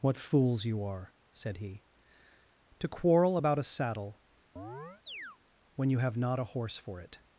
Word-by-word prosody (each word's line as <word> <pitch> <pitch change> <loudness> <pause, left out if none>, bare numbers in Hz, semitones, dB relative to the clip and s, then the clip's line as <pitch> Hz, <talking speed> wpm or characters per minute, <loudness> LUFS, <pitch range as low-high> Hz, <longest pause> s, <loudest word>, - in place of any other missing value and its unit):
"What 135 -2 +2
fools 125 -5 +3
you 110 -3 -2
are," 95 -2 -8 0.2
said 105 -4 -8
he, 100 0 -11 1.0
"to - - -2
quarrel 175 +1 +5
about 150 -3 +3
a - - -1
saddle, 105 -4 -2 1.6
when 135 0 +1
you 130 - +2
have 125 -2 0
not 125 +1 0
a 125 -5 -5
horse 115 -4 -4
for 95 -3 -12
it!" 85 - -16
120 Hz, 155 wpm, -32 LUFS, 105-135 Hz, 1.6 s, quarrel